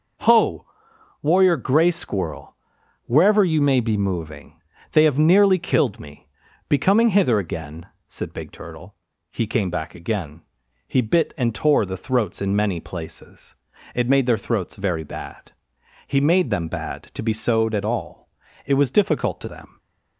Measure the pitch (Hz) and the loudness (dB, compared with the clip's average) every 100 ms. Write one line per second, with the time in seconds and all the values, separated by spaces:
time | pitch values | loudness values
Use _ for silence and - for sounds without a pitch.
0 | _ _ - 233 135 80 _ _ _ _ | _ _ 4 4 2 -4 _ _ _ _
1 | _ _ 147 185 185 156 117 139 175 - | _ _ 0 4 4 2 0 2 2 0
2 | - 98 82 71 71 _ _ _ _ _ | -4 -2 -2 -6 -14 _ _ _ _ _
3 | - 127 190 208 185 156 143 131 113 104 | 0 2 4 4 2 2 2 2 2 0
4 | 98 90 78 73 71 _ _ _ _ 156 | 0 -2 -6 -12 -16 _ _ _ _ 2
5 | 156 135 156 190 202 185 - - 131 - | 4 4 4 4 4 2 2 0 0 -4
6 | 73 71 _ _ _ _ _ 139 - 208 | -14 -14 _ _ _ _ _ 0 2 4
7 | 233 180 143 107 87 85 76 80 87 _ | 4 2 2 0 -2 -6 -6 -12 -14 _
8 | _ - 85 85 78 - 82 80 87 _ | _ -8 -6 -6 -10 -12 -12 -12 -14 _
9 | _ _ _ - 110 120 95 82 78 85 | _ _ _ -6 -2 0 -2 -4 -6 -10
10 | 87 107 76 78 _ _ _ _ _ 131 | -6 -4 -6 -14 _ _ _ _ _ -2
11 | 110 170 160 - 120 - 151 139 95 92 | 2 0 0 -2 -2 0 2 2 0 -6
12 | - 127 95 - 98 101 104 87 - 87 | -2 0 0 -4 -2 0 0 -2 -6 -8
13 | 80 - - - - _ _ _ - - | -8 -12 -18 -20 -20 _ _ _ -8 -4
14 | 120 139 127 110 - 113 90 - 95 82 | 0 2 2 -2 0 -2 -2 -4 -2 -2
15 | 80 78 71 - - _ _ _ _ _ | -4 -8 -10 -14 -20 _ _ _ _ _
16 | _ 139 143 185 147 98 80 82 78 71 | _ 0 2 2 0 -2 -2 -6 -6 -10
17 | - - 110 110 - 113 113 107 104 113 | -10 -6 -4 -2 0 0 0 0 -2 -4
18 | 82 - _ _ _ _ - 139 139 - | -6 -18 _ _ _ _ -2 2 4 2
19 | 190 147 101 - 95 80 - _ _ _ | 2 -2 -2 -4 -10 -10 -16 _ _ _
20 | _ | _